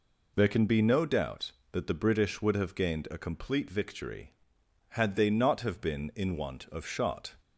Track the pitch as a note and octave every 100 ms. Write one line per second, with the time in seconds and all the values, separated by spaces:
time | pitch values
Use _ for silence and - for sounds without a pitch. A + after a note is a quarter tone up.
0 | _ _ _ - G2+ A#2+ G#2+ A2+ A2 C3+
1 | D#3+ A#2+ C2 - - _ _ F#2 - D#2+
2 | G#2+ G#2+ G2 - G#2+ G2+ F#2 - F2+ D#2+
3 | D2 D#2+ - D#2+ - C#3 - F#2+ F#2+ -
4 | B1 G#1 - _ _ _ _ _ _ -
5 | A2 G2+ G#2 G#2+ B2+ C#3+ A#2+ F2 E2+ C#2+
6 | D2 - F#2+ D#2+ C#2 C2 - E2 - -
7 | A2+ - - - _